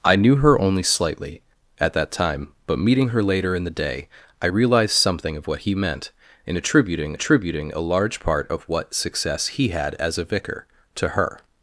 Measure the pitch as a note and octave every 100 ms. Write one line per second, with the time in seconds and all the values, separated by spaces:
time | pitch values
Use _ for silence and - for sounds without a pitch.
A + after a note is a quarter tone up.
0 | F#2+ G2 A2+ C#3 D3 C3+ F#2+ F#2+ F2 -
1 | E2 - - D#2 _ _ _ _ E2 D#2+
2 | D#2 - E2+ D2 D2 _ - D2 G2+ B2+
3 | C3 A#2 G2+ F#2+ F#2 F2+ F2 D#2 D2+ B1+
4 | - - - _ F2 G2 B2 A#2+ G#2+ -
5 | G2+ E2+ E2+ D2+ D2+ D2 G#2 G2 F#2 C#2+
6 | - _ _ _ - F2 - D3+ G#2 D#2+
7 | D2+ C#2+ - C#3+ F2+ D#2 D2 D#2+ E2+ F2+
8 | G#2+ - - D2 C#2 D#2+ - D#2+ - -
9 | - - E2 C#2+ - - B2 E2+ D2 -
10 | E2 E2+ E2 G2+ - - - _ _ -
11 | F2 - F2+ - _ _